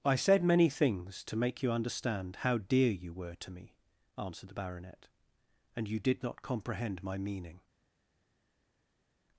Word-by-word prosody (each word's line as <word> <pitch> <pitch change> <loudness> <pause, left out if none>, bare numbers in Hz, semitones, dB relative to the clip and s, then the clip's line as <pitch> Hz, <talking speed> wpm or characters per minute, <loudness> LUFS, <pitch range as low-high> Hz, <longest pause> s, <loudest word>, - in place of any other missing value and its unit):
"I 140 -1 +5
said 195 +7 +6
many 175 -1 +7
things 105 - 0
to - - -6
make 125 +2 0
you 125 -3 +2
understand 115 -5 -2
how 125 -1 +2
dear 125 +4 +4
you 90 -4 -7
were 85 -1 -9
to 95 - -11
me," 90 -1 -15 0.4
answered 95 +1 -8
the 95 - -18
baronet; 90 -1 -9 0.7
"and 115 -2 -3
you 110 +1 -2
did 130 +6 +1
not 120 - -5
comprehend 110 -5 -4
my 95 0 -4
meaning. 95 -3 -7
105 Hz, 155 wpm, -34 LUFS, 95-125 Hz, 0.7 s, many